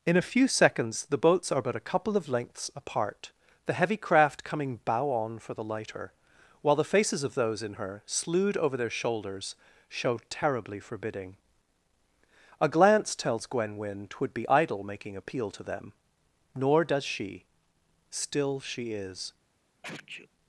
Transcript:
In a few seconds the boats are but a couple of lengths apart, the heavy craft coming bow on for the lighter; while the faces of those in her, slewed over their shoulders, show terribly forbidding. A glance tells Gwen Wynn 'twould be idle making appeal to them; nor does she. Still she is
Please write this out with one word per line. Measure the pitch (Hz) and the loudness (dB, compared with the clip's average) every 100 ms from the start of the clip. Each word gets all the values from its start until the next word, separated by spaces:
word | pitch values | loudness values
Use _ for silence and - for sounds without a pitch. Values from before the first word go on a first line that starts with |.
In | - 175 | 4 4
a | |
few | - 247 262 | 4 4 4
seconds | - 156 - 117 110 - | 6 6 6 -4 -4 -4
the | 143 | 4
boats | 160 180 - | 4 4 2
are | 143 | -2
but | 123 | -2
a | 110 | -6
couple | - - 226 202 | -2 -2 0 -2
of | 143 | 0
lengths | 123 120 - - | -2 -2 -10 -10
apart, | 139 - 127 104 - - _ _ _ - | -10 -4 -2 -2 -4 -20 _ _ _ -4
the | 120 | 0
heavy | 175 214 | 0 0
craft | - 160 147 - | 4 6 6 2
coming | - 156 139 117 | -6 -4 -4 -4
bow | - 117 143 | -2 0 0
on | 120 110 113 | -2 -2 -8
for | - | -10
the | 120 | -8
lighter; | 110 107 107 - 98 _ _ _ _ _ | -6 -6 -8 -12 -14 _ _ _ _ _
while | 147 | 2
the | 147 143 | 4 4
faces | 196 - 180 | 4 4 0
of | 135 | -2
those | - 113 107 | 0 0 0
in | 110 | -6
her, | 101 95 101 - | -6 -8 -8 -6
slewed | - - 170 202 196 | -6 0 2 2 2
over | 151 127 | 0 0
their | 113 | -4
shoulders, | - 127 113 98 98 - - _ _ _ | -2 -2 -2 -6 -8 -10 -12 _ _ _
show | - 135 117 _ | -4 -2 -2 _
terribly | - 156 127 101 104 | -2 0 0 -4 -12
forbidding. | - 107 110 98 92 95 _ _ _ _ _ _ _ _ _ _ _ - | -10 -8 -6 -6 -10 -14 _ _ _ _ _ _ _ _ _ _ _ -2
A | 151 | 0
glance | 160 196 214 - - | 6 8 8 2 -4
tells | 143 113 - | -2 -2 -2
Gwen | 127 107 104 | -2 -2 -4
Wynn | 104 101 101 | -6 -8 -10
'twould | - 131 | -4 -4
be | 123 113 | -4 2
idle | 139 165 101 | 4 4 -4
making | 101 101 104 98 | -6 -10 -10 -12
appeal | - 139 104 | -8 -6 -6
to | - | -6
them; | 98 95 101 _ _ _ _ _ _ | -8 -8 -10 _ _ _ _ _ _
nor | 127 135 151 | -2 2 2
does | 165 139 | 2 -2
she. | - - 98 98 _ _ _ _ _ _ _ | -2 -8 -8 -10 _ _ _ _ _ _ _
Still | - - 147 139 139 | -10 -4 -2 -2 -2
she | - - 117 | -6 -8 -6
is | 107 95 92 - _ _ _ _ _ - - - - - _ | -6 -8 -10 -14 _ _ _ _ _ -14 -14 -14 -18 -18 _